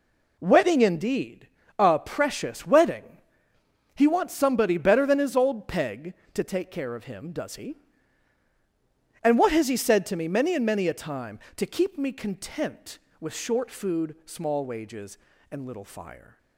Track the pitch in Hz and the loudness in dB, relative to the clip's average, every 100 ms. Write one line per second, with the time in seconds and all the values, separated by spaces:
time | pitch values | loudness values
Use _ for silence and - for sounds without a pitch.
0 | _ _ _ _ 175 302 381 311 220 165 | _ _ _ _ 6 6 6 4 4 2
1 | 202 262 117 - - _ _ - 196 156 | -2 -2 -4 -12 -20 _ _ 2 4 4
2 | - - 285 - 131 - 165 285 311 117 | -2 -2 -2 -2 -8 -8 4 6 6 -2
3 | - - _ _ _ _ _ _ _ - | -14 -20 _ _ _ _ _ _ _ 2
4 | 294 349 339 - 277 247 202 170 160 233 | 2 2 -4 -2 0 2 2 2 4 4
5 | 277 285 285 247 262 226 - 185 131 104 | 4 2 2 2 2 0 -6 -4 -4 -6
6 | 165 - _ - - 190 190 180 127 120 | -14 -16 _ -8 -4 -6 -6 -8 -8 -8
7 | - 101 156 147 98 - 160 - _ _ | -12 -14 -10 -10 -10 -12 -14 -14 _ _
8 | _ _ _ _ _ _ _ _ _ _ | _ _ _ _ _ _ _ _ _ _
9 | _ _ 233 233 403 311 262 240 - 214 | _ _ 4 6 6 4 2 0 4 2
10 | 175 175 165 202 311 339 226 214 175 156 | 2 -6 -2 0 0 0 0 0 -2 -2
11 | 160 139 113 107 - - 190 - 381 - | -8 -8 -10 -14 -18 -8 -6 -2 -2 -2
12 | 269 269 208 190 - - 226 - - - | -6 -6 -8 -8 -10 -6 -6 -6 -20 -20
13 | _ _ 160 - - 233 247 - 196 165 | _ _ -10 -8 -4 -4 -4 -6 -4 -2
14 | 160 151 - - 156 143 131 113 107 113 | -4 -8 -18 -8 -4 -4 -4 -8 -10 -12
15 | 101 - _ _ _ 143 131 110 101 - | -14 -18 _ _ _ -12 -10 -12 -14 -16
16 | 85 62 - _ _ | -16 -18 -20 _ _